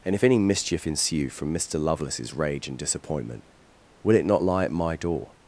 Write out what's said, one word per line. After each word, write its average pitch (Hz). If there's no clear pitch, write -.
And 92
if 101
any 127
mischief 98
ensue 76
from 73
Mister -
Lovelace's 76
rage 71
and 67
disappointment, 64
will 107
it 82
not 98
lie 92
at -
my 82
door? 78